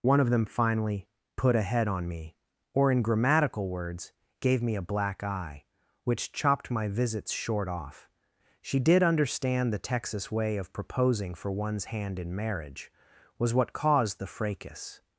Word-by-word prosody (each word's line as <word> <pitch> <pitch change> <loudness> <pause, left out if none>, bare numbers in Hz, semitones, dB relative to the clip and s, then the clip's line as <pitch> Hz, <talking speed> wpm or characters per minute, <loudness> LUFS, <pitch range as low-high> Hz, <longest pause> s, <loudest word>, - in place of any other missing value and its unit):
One 135 +3 +6
of 130 -4 +4
them 115 -2 +4
finally 110 -3 0 0.3
"put 125 -1 +4
a 115 - +4
head 115 +2 +1
on 90 -4 -2
me" 80 -2 -9 0.4
or 140 0 +5
in 125 -2 +3
grammatical 115 -1 +3
words, 85 -1 -7 0.3
gave 130 -2 +2
me 115 -2 0
a 100 - -3
black 100 +2 -2
eye 90 -8 -6 0.4
which 120 -1 -1
chopped 140 -3 +1
my 110 -3 0
visits 110 0 -1
short 105 -4 -1
off; 85 -6 -8 0.5
she 135 - 0
did 170 +7 +6
understand 130 -6 +2
the 105 - -2
Texas 115 -2 -4
way 110 -1 0
of 95 -1 -7
proposing 105 -4 0
for 100 +4 -5
one's 105 0 -3
hand 100 -4 -5
in 90 0 -6
marriage, 95 -10 -5 0.5
was 120 0 +1
what 125 -1 +2
caused 140 -10 +2
the 95 - -5
fracas. 105 -1 -7
110 Hz, 165 wpm, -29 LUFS, 95-125 Hz, 0.5 s, One